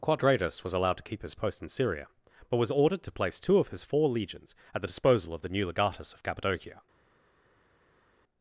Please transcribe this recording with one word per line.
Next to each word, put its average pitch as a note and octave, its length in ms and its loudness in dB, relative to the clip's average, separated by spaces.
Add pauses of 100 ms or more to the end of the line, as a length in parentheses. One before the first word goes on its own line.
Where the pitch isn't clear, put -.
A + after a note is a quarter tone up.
Quadratus C3 600 2
was F2+ 100 -6
allowed F#2 240 2
to - 60 -18
keep - 180 -10
his E2 140 -10
post - 260 -4
in D#2+ 80 -10
Syria, F2 380 -2 (420)
but B2 80 0
was A#2+ 140 2
ordered D3+ 320 2
to G2+ 80 -12
place F#2 280 -4
two F#3+ 200 4
of D3+ 100 0
his F#2 140 -8
four D3+ 260 2
legions G#2+ 460 -6 (180)
at F#2+ 80 -2
the F2+ 60 2
disposal F2+ 460 2
of E2 100 -8
the F2+ 60 -6
new G2 180 0
legatus G2 440 0
of - 120 -18
Cappadocia. - 580 -4 (1600)